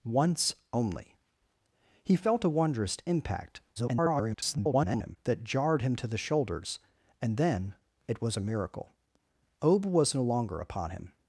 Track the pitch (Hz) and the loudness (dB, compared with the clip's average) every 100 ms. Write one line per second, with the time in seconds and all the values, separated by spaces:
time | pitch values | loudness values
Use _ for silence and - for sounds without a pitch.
0 | 117 120 165 160 - - _ 117 113 85 | 0 2 2 2 -2 -4 _ 0 0 -2
1 | - _ _ _ _ _ _ _ _ _ | -10 _ _ _ _ _ _ _ _ _
2 | - 180 220 226 185 151 160 123 95 - | 2 2 4 2 2 2 2 2 0 -2
3 | - 170 - 87 - - _ - 120 123 | 0 0 0 -6 -6 -18 _ -4 0 2
4 | 165 147 110 107 - - 104 131 165 117 | 2 2 -2 -2 -4 0 2 2 2 0
5 | - - - 107 113 131 151 160 127 120 | -4 -6 -2 -2 -2 -2 2 2 0 -2
6 | 110 110 - 151 113 82 - - _ _ | -2 -6 -2 -2 0 -4 -6 -12 _ _
7 | _ _ 120 113 170 101 95 - _ _ | _ _ -2 0 0 0 -4 -10 _ _
8 | - 113 117 107 101 110 92 - - _ | -8 -4 -2 -2 -2 -2 -4 -8 -14 _
9 | _ _ _ _ _ _ 151 196 196 175 | _ _ _ _ _ _ 2 2 4 2
10 | 143 135 120 120 113 82 80 98 85 82 | 4 2 2 0 0 -6 -6 -6 -6 -8
11 | 85 _ | -14 _